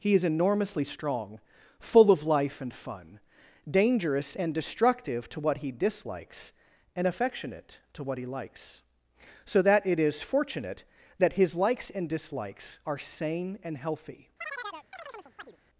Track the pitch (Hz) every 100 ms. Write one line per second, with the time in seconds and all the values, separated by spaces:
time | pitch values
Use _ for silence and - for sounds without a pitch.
0 | 208 196 170 156 185 208 202 190 185 -
1 | 151 123 101 107 _ _ _ _ - 233
2 | 202 170 156 151 143 - 127 - - 98
3 | 80 101 _ _ - _ - 190 220 247
4 | 170 139 143 - 165 151 - - 240 240
5 | - 120 - - 156 139 139 120 202 -
6 | 113 90 - - - _ _ _ _ -
7 | 180 - 247 - 139 85 - - _ -
8 | 135 127 123 131 117 - - - _ _
9 | _ _ - - - 202 185 208 190 170
10 | 151 147 - 269 - 156 95 - - _
11 | - - 180 - 180 170 202 247 - 202
12 | 160 156 - 135 104 101 - - - 143
13 | - - 156 170 180 202 170 147 151 151
14 | - - - _ 640 554 427 320 _ 762
15 | 587 440 277 - 269 175 _